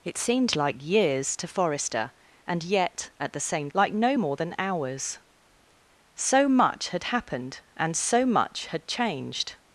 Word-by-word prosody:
It -, -, -7 dB
seemed 245 Hz, -2 st, +2 dB
like 145 Hz, -3 st, -1 dB
years 145 Hz, -7 st, +2 dB
to 175 Hz, -, -6 dB
Forrester, 165 Hz, -6 st, -1 dB, 0.4 s
and 175 Hz, -2 st, -2 dB
yet, 180 Hz, 0 st, 0 dB
at 140 Hz, -, -5 dB
the 145 Hz, -, -6 dB
same 145 Hz, -1 st, -2 dB
like 200 Hz, +1 st, +4 dB
no 240 Hz, +6 st, +3 dB
more 210 Hz, -, 0 dB
than 165 Hz, +3 st, -4 dB
hours. 150 Hz, -8 st, -3 dB, 1.0 s
So 270 Hz, +2 st, +4 dB
much 255 Hz, -2 st, +4 dB
had 175 Hz, -1 st, -4 dB
happened, 135 Hz, -, -4 dB, 0.2 s
and 160 Hz, +1 st, -1 dB
so 235 Hz, +10 st, +4 dB
much 245 Hz, -5 st, +1 dB
had -, -, -7 dB
changed... 60 Hz, 0 st, -2 dB
175 Hz, 155 wpm, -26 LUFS, 145-225 Hz, 1.0 s, like